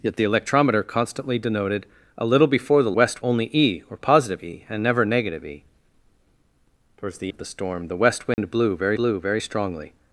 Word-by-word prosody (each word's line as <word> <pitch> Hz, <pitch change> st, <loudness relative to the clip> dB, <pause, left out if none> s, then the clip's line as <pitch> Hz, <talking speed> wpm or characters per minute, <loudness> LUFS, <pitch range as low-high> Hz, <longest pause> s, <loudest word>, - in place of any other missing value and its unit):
Yet -, -, -3 dB
the 115 Hz, -, 0 dB
electrometer 115 Hz, +2 st, +3 dB
constantly 120 Hz, +3 st, -3 dB
denoted, 105 Hz, -4 st, -3 dB, 0.3 s
a 115 Hz, -, -3 dB
little 135 Hz, +7 st, +6 dB
before 140 Hz, +1 st, +3 dB
the 115 Hz, -, -1 dB
west, 120 Hz, 0 st, +2 dB
only 120 Hz, -2 st, -1 dB
E, 155 Hz, 0 st, +2 dB
or -, -, -13 dB
positive -, -, +3 dB
E, 85 Hz, 0 st, -13 dB
and 110 Hz, -1 st, -5 dB
never 120 Hz, 0 st, +3 dB
negative 105 Hz, -7 st, -1 dB
E. 75 Hz, -1 st, -14 dB, 1.4 s
Towards -, -, -9 dB
the 95 Hz, +1 st, -8 dB
of 95 Hz, -, -9 dB
the -, -, -12 dB
storm 90 Hz, -3 st, -8 dB
the 90 Hz, -, -6 dB
west 120 Hz, +5 st, +2 dB
wind 110 Hz, -4 st, -2 dB
blew 115 Hz, -5 st, +1 dB
very 100 Hz, +5 st, 0 dB
blew 115 Hz, -3 st, 0 dB
very 100 Hz, +4 st, -2 dB
strongly. 95 Hz, -10 st, -6 dB
115 Hz, 190 wpm, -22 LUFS, 100-120 Hz, 1.4 s, little